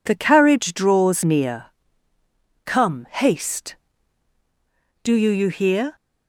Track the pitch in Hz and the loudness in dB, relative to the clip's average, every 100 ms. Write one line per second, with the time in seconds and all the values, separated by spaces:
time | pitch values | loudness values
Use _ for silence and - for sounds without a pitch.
0 | - 202 - 302 294 285 - 175 196 196 | -4 -4 4 4 6 2 -2 -2 0 2
1 | 185 180 170 156 131 117 - _ _ _ | 2 0 0 0 -2 -8 -16 _ _ _
2 | _ _ _ _ _ _ - 254 220 131 | _ _ _ _ _ _ -4 -2 -2 -4
3 | 120 - 269 175 - - - - _ _ | -12 -2 -2 -2 -6 -10 -14 -20 _ _
4 | _ _ _ _ _ _ _ _ _ _ | _ _ _ _ _ _ _ _ _ _
5 | - 233 214 196 196 - 190 190 277 _ | -2 0 0 0 -4 -2 -2 0 -4 _
6 | _ _ | _ _